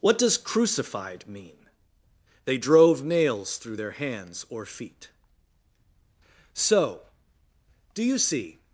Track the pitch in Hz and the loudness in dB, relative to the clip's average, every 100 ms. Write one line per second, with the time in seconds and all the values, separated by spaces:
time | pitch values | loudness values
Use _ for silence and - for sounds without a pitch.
0 | 208 233 240 - - 214 233 - - 107 | 4 4 2 0 -2 0 0 -2 -6 -8
1 | 95 90 - 101 87 71 _ _ _ _ | -10 -14 -16 -18 -18 -20 _ _ _ _
2 | _ _ _ _ - 131 123 160 165 143 | _ _ _ _ -4 -4 6 8 8 6
3 | 147 170 151 107 95 - 117 110 107 90 | 0 2 2 0 -6 -10 -10 -8 -8 -8
4 | 143 110 90 87 - 117 101 - 120 _ | -8 -8 -12 -16 -12 -12 -12 -14 -16 _
5 | - _ _ _ _ _ _ _ _ _ | -20 _ _ _ _ _ _ _ _ _
6 | _ _ _ _ _ - - 208 135 87 | _ _ _ _ _ -4 2 4 2 -4
7 | - _ _ _ _ _ _ _ _ - | -18 _ _ _ _ _ _ _ _ -4
8 | 240 262 - 139 85 78 _ | -2 0 -2 -2 -6 -16 _